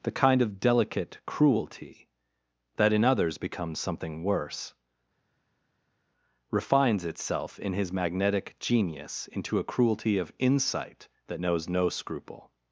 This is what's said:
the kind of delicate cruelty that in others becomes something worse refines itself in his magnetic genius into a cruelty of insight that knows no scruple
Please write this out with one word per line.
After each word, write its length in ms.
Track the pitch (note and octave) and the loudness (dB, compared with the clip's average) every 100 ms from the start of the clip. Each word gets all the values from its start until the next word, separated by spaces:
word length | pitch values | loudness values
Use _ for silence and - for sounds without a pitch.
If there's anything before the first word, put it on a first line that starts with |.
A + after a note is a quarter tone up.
the 80 | - | -4
kind 300 | - C3+ C3 | 4 6 6
of 180 | A2+ G2 | 2 2
delicate 600 | A#2+ A#2+ G#2+ G#2 F2 - - | 2 4 2 -2 -6 -10 -12
cruelty 800 | - D3 A2 D2+ - C#2+ - _ _ _ _ _ _ _ | 2 4 4 -2 -10 -16 -18 _ _ _ _ _ _ _
that 160 | - G#2+ | 0 2
in 120 | G#2+ | 4
others 340 | A#2+ A#2+ E2+ D#2 | 4 4 0 -2
becomes 420 | F#2 - E2 D#2 | -8 -6 -6 -4
something 460 | - E2+ E2 D#2+ | -6 -4 -6 -4
worse 500 | F2+ F#2+ D2 - - _ _ _ _ _ _ _ _ _ _ _ _ _ _ _ _ _ _ | -2 0 -2 -10 -12 _ _ _ _ _ _ _ _ _ _ _ _ _ _ _ _ _ _
refines 540 | G#2 - C3+ C3+ G2+ | -2 2 2 4 2
itself 540 | E2+ - - D#2+ D2+ - | -2 -6 -4 -4 -4 -6
in 140 | G2 | -4
his 180 | F#2+ F#2 | -2 -2
magnetic 640 | F#2 F2 F#2 G2+ G2+ - _ | -2 -2 0 0 0 -6 _
genius 680 | - A#2+ F#2 D2+ C#2+ - - | 0 0 0 -4 -10 -12 -8
into 280 | G2+ - G#2 | -8 -2 -2
a 60 | |
cruelty 560 | F2 - A#2 G#2+ A2+ G2+ | -2 2 2 2 0 0
of 120 | E2+ - | -2 0
insight 720 | B2+ C#3 - D#2+ C2 - - _ | 2 2 0 -4 -8 -14 -20 _
that 160 | - E2+ | -10 -4
knows 300 | F2+ E2+ D#2 | 0 0 0
no 200 | F2+ F2+ | 0 0
scruple 600 | - - D2+ - - - _ _ | -2 -8 -10 -8 -16 -18 _ _